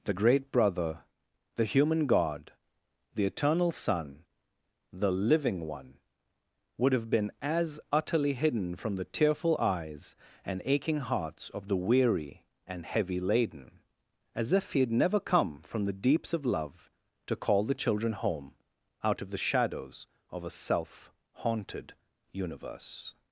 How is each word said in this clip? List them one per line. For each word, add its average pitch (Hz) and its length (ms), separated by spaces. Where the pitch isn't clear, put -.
The 104 100
great 123 360
brother, 90 500
the 117 100
human 151 400
God, 82 480
the 101 100
eternal 170 460
Son, 78 520
the 95 180
living 104 560
one, 67 280
would 131 160
have 113 160
been 107 320
as 151 400
utterly 151 400
hidden 120 460
from 104 180
the 92 80
tearful 151 560
eyes 82 560
and 92 180
aching 147 360
hearts 101 500
of 98 180
the 101 80
weary 95 680
and 90 200
heavy 92 360
laden, 92 600
as 120 180
if 196 200
he 135 80
had 120 100
never 180 280
come 92 440
from 104 220
the 98 140
deeps 135 320
of 147 140
love 80 460
to 113 100
call 104 280
the 127 100
children 110 380
home 78 420
out 107 160
of 98 120
the 98 120
shadows 82 640
of 90 140
a 85 80
self - 600
haunted 107 600
universe. 69 840